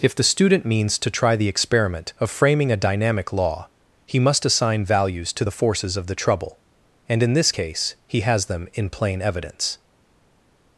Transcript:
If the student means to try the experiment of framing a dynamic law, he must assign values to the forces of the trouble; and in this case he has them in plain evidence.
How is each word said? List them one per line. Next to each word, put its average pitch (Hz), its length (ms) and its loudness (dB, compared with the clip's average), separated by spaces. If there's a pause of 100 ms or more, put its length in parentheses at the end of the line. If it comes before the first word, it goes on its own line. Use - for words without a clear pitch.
If 131 140 2
the 127 80 0
student 190 420 2
means 110 320 0
to - 140 -4
try 117 240 2
the 107 120 0
experiment 95 720 0
of 104 120 -2
framing 143 420 2
a 107 60 2
dynamic 104 560 0
law, 80 340 -2 (380)
he - 120 -2
must 135 280 2
assign 110 400 2
values 95 480 0
to - 100 -2
the 101 100 0
forces 101 460 -2
of 92 80 -6
the 92 100 -4
trouble; 87 440 -2 (500)
and 113 140 4
in 120 100 4
this 160 180 2
case - 460 -4 (100)
he - 180 -2
has 110 240 0
them 87 280 -6
in 101 160 -2
plain 95 320 -4
evidence. 87 560 -6 (1000)